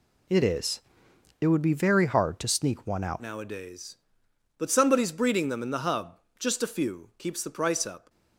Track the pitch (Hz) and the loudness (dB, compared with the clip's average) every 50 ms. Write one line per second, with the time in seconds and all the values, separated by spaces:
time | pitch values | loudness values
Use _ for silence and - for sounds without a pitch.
0 | _ _ _ _ _ _ 185 185 139 98 85 71 - - - - _ _ _ _ | _ _ _ _ _ _ 2 4 4 4 2 0 -4 -6 -6 -8 _ _ _ _
1 | _ _ _ _ _ _ _ _ 151 160 165 156 151 160 151 147 180 190 202 196 | _ _ _ _ _ _ _ _ 2 2 4 4 4 2 2 2 2 4 4 4
2 | 180 135 - 120 95 82 87 - - 120 - - - 139 117 - - 107 98 95 | 4 4 4 2 2 2 -4 -6 -4 -2 -2 0 0 -2 -2 -2 -4 -6 -4 -4
3 | 95 87 80 - 120 110 107 107 107 101 104 95 92 90 90 90 - - - _ | -2 -4 -6 -6 -8 -10 -10 -10 -10 -10 -10 -10 -10 -12 -14 -16 -18 -18 -20 _
4 | _ _ _ _ _ _ _ _ _ _ _ _ 160 156 - 247 269 277 262 247 | _ _ _ _ _ _ _ _ _ _ _ _ -4 2 4 4 6 6 6 4
5 | 233 180 156 165 240 247 220 190 156 139 123 117 120 123 139 131 135 175 151 113 | 4 0 0 0 0 2 2 2 0 0 -2 -4 -4 -4 -4 -2 -2 -2 -2 -2
6 | 98 87 - _ _ _ _ _ - 247 - - 240 220 - - 147 110 92 85 | -4 -8 -16 _ _ _ _ _ -4 -4 -2 -2 -4 -4 -2 -2 -2 -2 -4 -8
7 | 85 _ _ _ - 175 165 - - 156 - - 156 165 170 165 - 104 90 85 | -16 _ _ _ -10 -8 -8 -6 -10 -10 -6 -2 -2 0 0 -2 -4 -6 -8 -14
8 | _ _ _ _ _ _ _ | _ _ _ _ _ _ _